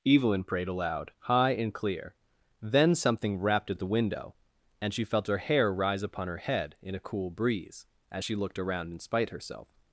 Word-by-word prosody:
Evelyn 120 -9 +6
prayed 90 -1 -2
aloud, 90 -2 -3
high 125 +1 +5
and 115 -4 -1
clear. 100 -3 -4 0.5
Then 145 +10 +6
something 115 - +1
rapped 105 +1 +2
at 95 -3 -3
the - - -3
window, 110 +2 -1 0.5
and 105 -1 -2
she 115 - 0
felt 110 -1 0
her 100 -1 +2
hair 105 0 +3
rise 95 +1 0
upon 100 -2 -5
her 85 -1 -5
head - - -2
in 95 0 -7
a - - -6
cool 95 -2 -5
breeze, 110 +1 -2 0.3
as 95 +1 -4
she 110 - -2
looked 100 -2 -4
around 90 -3 -3
in 85 - -11
spite 115 +3 -1
herself. - - -11
105 Hz, 195 wpm, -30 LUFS, 95-115 Hz, 0.5 s, Evelyn